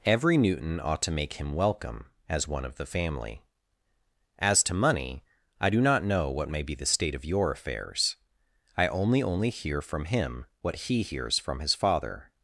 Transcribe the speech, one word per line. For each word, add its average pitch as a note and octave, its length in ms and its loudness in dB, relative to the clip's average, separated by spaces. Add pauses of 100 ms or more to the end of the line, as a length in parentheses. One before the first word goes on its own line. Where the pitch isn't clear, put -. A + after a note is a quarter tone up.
Every B2 320 4
Newton F2 480 2
ought D#2 200 0
to - 80 -2
make D2+ 220 -2
him D2 200 -4
welcome D2+ 540 -2 (200)
as D#2 200 0
one C#2+ 180 -4
of C2 120 -10
the C#2+ 100 -6
family. C#2 560 -4 (960)
As G2+ 240 4
to - 100 0
money, E2 500 0 (360)
I G2 100 4
do G#2+ 100 4
not C3+ 240 4
know F#2+ 280 2
what C#2+ 180 -2
may D2+ 140 -2
be D2 100 -6
the C#2 140 -4
state D2+ 280 0
of C#2 120 -10
your F2+ 260 0
affairs. G1+ 640 -4 (640)
I F2+ 100 4
only A2 340 2
only G2+ 280 0
hear D2 320 -4
from D#2 240 -6
him C2 400 -2 (160)
what - 260 -6
he A#2+ 140 0
hears B1+ 360 -4
from C2 220 -4
his D2+ 140 -2
father. C#2 580 -2 (120)